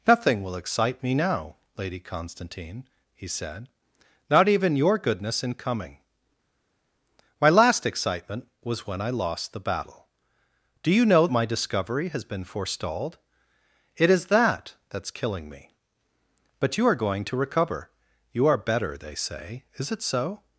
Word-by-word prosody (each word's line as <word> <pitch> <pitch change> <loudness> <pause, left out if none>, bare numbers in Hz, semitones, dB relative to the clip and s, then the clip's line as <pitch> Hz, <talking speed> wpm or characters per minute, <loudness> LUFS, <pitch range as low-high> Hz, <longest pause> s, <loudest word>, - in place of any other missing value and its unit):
'Nothing 230 - +6
will 95 -1 -7
excite 120 +8 -2
me 125 0 0
now, 170 +7 -1 0.2
Lady 95 -2 -7
Constantine,' 90 +6 -11 0.3
he - - -13
said; 105 +12 -7 0.6
'not 190 +3 +8
even 190 -6 +4
your 175 +10 +4
goodness 115 - -2
in 125 -1 -3
coming. 105 - -6 1.4
My 150 - +8
last 225 +8 +7
excitement 95 +7 -4
was 120 -2 -5
when 100 -2 -6
I 110 - -3
lost 115 -9 -4
the - - -10
battle.... - - -5 0.8
Do 165 - +2
you 235 +5 +6
know 175 -7 +7
my 115 -2 +2
discovery 115 - -2
has 135 -9 -6
been 100 -3 -8
forestalled? - - -6 0.8
It 165 +3 +5
is 185 -2 +4
that 220 +2 +3
that's - - -8
killing 80 -6 -6
me.' 70 -1 -19 0.9
'But - - 0
you 230 - +2
are 230 - +4
going 100 -1 -1
to 125 - -4
recover; 165 +5 -1 0.4
you - - +1
are - - +6
better, - - -2
they - - -13
say. 120 +5 -7 0.2
Is 135 - -5
it 225 - -5
so?' 130 +12 -2
125 Hz, 150 wpm, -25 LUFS, -, 1.4 s, not